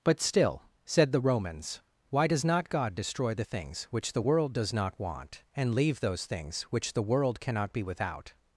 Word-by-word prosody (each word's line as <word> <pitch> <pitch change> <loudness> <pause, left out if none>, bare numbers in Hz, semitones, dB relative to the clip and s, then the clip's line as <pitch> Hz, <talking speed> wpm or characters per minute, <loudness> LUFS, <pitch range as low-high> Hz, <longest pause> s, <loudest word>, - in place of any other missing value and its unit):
But - - +4
still, - - +3 0.2
said 155 -6 +5
the 145 -2 +3
Romans, 95 -12 -1 0.3
why 140 +3 +4
does 160 -3 +2
not 170 +1 +2
God 130 - -1
destroy 110 +3 -2
the 115 - -2
things 85 -6 -6
which 115 -3 -3
the 120 - +1
world 145 +2 +3
does 115 -2 -1
not 100 -4 -2
want, - - -8
and 125 -4 0
leave 140 -1 +2
those 90 -2 -2
things 80 +1 -5
which 115 -3 -2
the 120 - +1
world 125 +1 +1
cannot 105 -5 -3
be 120 - -2
without? 95 -2 -6
120 Hz, 195 wpm, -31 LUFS, 105-140 Hz, 0.3 s, said